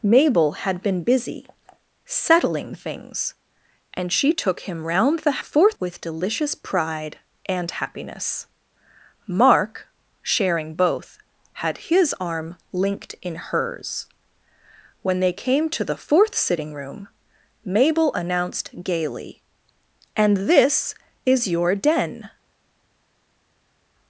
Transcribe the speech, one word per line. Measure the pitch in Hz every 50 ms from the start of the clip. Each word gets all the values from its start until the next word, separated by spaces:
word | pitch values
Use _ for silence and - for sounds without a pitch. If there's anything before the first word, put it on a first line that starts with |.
| -
Mabel | 196 220 262 311 311 226 180 156 151 175
had | - - 196 180 175
been | - 208 190 180 160
busy | 233 254 247 - - - - - - _ _ _ - _ _ _ _ _ _ _
"settling | - - - - - 320 349 311 185 165 147 113 120 123
things", | - - 165 147 - - - - - - - - _ _ _ _ _ _ _ _ _ _ _ -
and | - 180 180
she | - - - 277
took | 330 - - 202 175 -
him | - - 170 165 160
round | 160 170 185 220 277 330 311
the | - 294 269 -
fourth | - - - 294 359 440 - _
with | 185 180 - -
delicious | - 170 160 160 175 214 - - 302 285 -
pride | _ - - - 180 160 160 160 156 156 151 - - _ _ _ _ _
and | - 185 180 170 170
happiness. | - - - - _ - - - - - - - - - - _ _ _ _ _ _ _ _ _ _ _ - _ _ _ _
Mark, | - 175 185 240 269 196 147 196 220 _ - - _ _ _ _ _ _ _
sharing | _ - - - 202 185 170 165 156 156 156
both, | 180 180 170 139 127 - - - _ _ _ _ _ _ _ _
had | - - 165 151 - - -
his | 311 381 359 - - -
arm | 185 175 165 160 160 160 170 _ _ _
linked | - 180 190 202 202 - - _ - _
in | - 180 165
hers. | 170 - - - 165 131 104 65 50 - - - - - _ _ _ _ _ _ _ _ _ _ _ _ _ - - _ - _ _
When | _ 185 185 185
they | 185 185
came | 180 - - 247 254 294 320 311
to | - - 208
the | - 151
fourth | - - - 294 349 427 427 -
sitting | - - - 180 165 151 156
room | 151 147 139 135 - - 196 - _ _ _ _ _ _ _ _ _ _
Mabel | _ 185 185 214 262 320 311 320 320 302 -
announced | 190 170 175 180 180 180 180 170 - - - - 175
gaily, | 175 - 175 165 160 143 117 110 76 - - _ _ _ _ _ _ _ _ _ _ _ _ _ _ _ _
"And | - 214 208 208 190 196 226
this | 349 311 233 285 - - - - - - _ _ _ _ _
is | 262 262 247 214
your | 208 170 170 175 175 196
den!" | 196 - 294 330 294 175 160 156 156 - 196 _ _ _ _ _ _ _ _ _ _ _ _ _ _ _ _ _ _ _ _ _ _ _ _ _ _ _ _ _ _ _ _ _ _ _